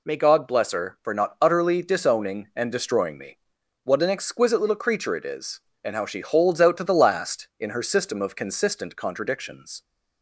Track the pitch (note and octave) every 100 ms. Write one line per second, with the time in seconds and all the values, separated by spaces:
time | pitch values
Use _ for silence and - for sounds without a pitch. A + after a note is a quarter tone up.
0 | - D3+ D3+ D#3 C3 B2 G#2+ F2+ F#2 _
1 | - G#2 G#2 - E3 E3+ E3+ F3 F3 F#3
2 | D3 A2+ G2+ G2+ G2 - A#2+ A#2+ - A#2+
3 | F2 C#2+ C#2 _ _ _ _ _ B2 C#3
4 | F3 F#3+ - - A#3+ G#3+ G#3+ G#3 - G#3+
5 | - E2 C#2+ C2+ - - _ _ A2 G#2+
6 | G2+ G2 - D#3 F3+ D#3+ E3+ E3+ F#3 F3
7 | A#2 F2 - - - _ G#2+ A#2 A2+ -
8 | - G#2 G2 - G2+ - G3+ - F2+ -
9 | G2+ F2+ A2 C3 - C2+ C2+ - _ _
10 | _ _